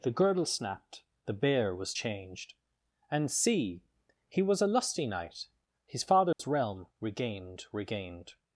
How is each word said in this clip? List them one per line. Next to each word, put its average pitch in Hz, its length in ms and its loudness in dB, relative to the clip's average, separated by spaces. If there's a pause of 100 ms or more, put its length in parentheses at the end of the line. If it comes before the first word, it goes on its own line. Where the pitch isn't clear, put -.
The 131 80 2
girdle 180 360 4
snapped, - 560 -6 (240)
the - 60 -2
bear 113 420 2
was 95 180 -6
changed, 98 640 -6 (580)
And 147 180 2
see! 120 540 0 (460)
he - 120 0
was 196 200 4
a 202 60 4
lusty 202 400 0
knight, 90 400 -6 (400)
His - 180 -6
father's 185 420 4
realm 110 400 0 (140)
regained 101 720 -6
regained. 95 600 -6 (220)